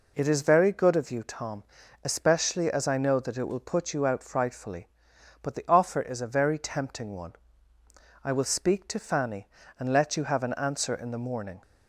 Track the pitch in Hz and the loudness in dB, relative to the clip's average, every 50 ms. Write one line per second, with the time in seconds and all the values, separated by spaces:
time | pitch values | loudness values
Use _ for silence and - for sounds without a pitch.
0 | _ _ _ - 139 147 151 143 143 - 156 165 185 202 202 - 180 180 170 165 | _ _ _ -2 0 0 0 2 4 6 6 8 6 4 2 4 4 4 4 4
1 | 127 - 123 117 110 - - - 120 113 107 104 - _ - - - - - _ | -2 -2 -6 -8 -8 -8 -10 -10 -8 -8 -8 -10 -14 _ -20 -20 -20 -20 -20 _
2 | _ 135 - - _ 160 165 165 - - - 180 170 156 - 143 143 147 135 135 | _ -6 -6 2 _ 4 4 4 2 -2 0 0 -2 0 0 0 0 0 0 2
3 | 135 139 135 131 127 131 113 127 123 80 123 127 - - - 175 - - - 147 | 2 2 2 2 0 -2 -4 -4 -4 -4 -4 -8 -6 -2 -2 -2 -2 -2 -2 0
4 | 139 135 127 - - - - 135 127 123 - - - 110 90 87 - _ _ _ | 2 2 0 0 -4 -4 -2 0 0 0 -4 -10 -12 -10 -10 -10 -12 _ _ _
5 | _ _ _ - - - - _ - 147 - - - - 165 180 185 - - 147 | _ _ _ -20 -20 -20 -20 _ -10 -8 -8 -6 2 6 6 6 6 4 -4 -4
6 | - - 127 123 123 113 123 139 139 147 156 151 - - - 143 135 127 - - | -4 -4 -6 -8 -8 -2 0 2 2 2 0 -2 -6 -6 -6 -6 -6 -6 -8 -10
7 | 117 104 101 90 87 82 - _ _ _ _ _ _ _ _ _ _ _ - - | -10 -8 -8 -10 -10 -12 -14 _ _ _ _ _ _ _ _ _ _ _ -20 -20
8 | - - - - - 139 135 131 131 - - - _ 180 196 196 - - - 214 | -20 -20 -20 -8 -4 -2 0 0 0 0 -2 0 _ 0 0 0 -2 -10 -10 -10
9 | - - 170 147 127 117 107 98 98 _ _ - - - - _ 127 127 131 139 | -4 -2 -2 0 0 -2 -6 -10 -12 _ _ -20 -20 -20 -10 _ -2 4 4 4
10 | 151 - - 160 147 143 147 127 127 123 - - 139 139 143 139 - - 123 - | 4 4 -2 -4 -2 0 0 0 0 -2 -4 -2 -4 -4 -2 -4 -4 -4 -4 -6
11 | 120 120 120 117 120 127 123 113 101 98 90 98 - _ _ _ _ | -6 -8 -8 -6 -6 -6 -6 -6 -6 -8 -12 -14 -18 _ _ _ _